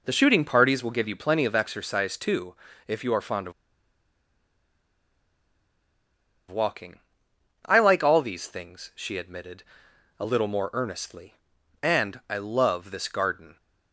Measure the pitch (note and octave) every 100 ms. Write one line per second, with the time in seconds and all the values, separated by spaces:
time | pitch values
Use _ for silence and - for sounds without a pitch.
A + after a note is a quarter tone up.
0 | - B2 C#4 G#3+ D3 B2 B2+ C3 A#2+ A#2+
1 | G#2+ G2 - D#3+ A#2+ A2 G#2+ G#2+ - G2+
2 | G2 - - E3+ F2+ - - - - A2
3 | B2 A2 - G#2 F2+ - _ _ _ _
4 | _ _ _ _ _ _ _ _ _ _
5 | _ _ _ _ _ _ _ _ _ _
6 | _ _ _ _ - G2 G#2+ - F2+ -
7 | _ _ _ _ _ _ - A3 G#3 F3+
8 | D3 D#3+ B2+ F2+ - F#2+ F2 F2+ - -
9 | - F#2+ F2+ F2+ F2+ F2+ - - _ _
10 | _ _ A2 A#2+ G#2+ G2+ G2 B2+ A#2+ -
11 | - E2+ F2 _ _ _ _ _ D3+ E3
12 | G2+ - - G#2 G#2 A#2+ B2 F2+ F#2+ F#2
13 | - - F#2+ F2+ D#2+ - _ _ _